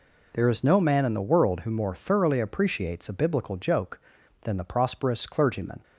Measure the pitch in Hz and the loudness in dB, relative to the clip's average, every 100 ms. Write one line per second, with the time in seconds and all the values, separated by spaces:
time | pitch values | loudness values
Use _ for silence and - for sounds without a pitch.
0 | _ _ _ - 120 113 131 196 160 143 | _ _ _ 0 2 4 4 4 4 2
1 | 131 104 98 170 113 90 98 113 101 92 | 2 -2 2 2 4 0 -2 -2 -4 -6
2 | - 202 170 131 107 - 196 - 85 85 | -2 0 2 0 -2 -2 -2 -2 -6 -6
3 | - 101 165 147 - 92 - 151 95 - | -8 -2 0 0 -4 -6 0 -2 -2 -12
4 | _ _ _ _ - 98 90 120 127 - | _ _ _ _ -6 -4 -2 0 -2 0
5 | 131 117 - - 139 - 87 - _ | -2 -2 -4 0 0 0 -10 -12 _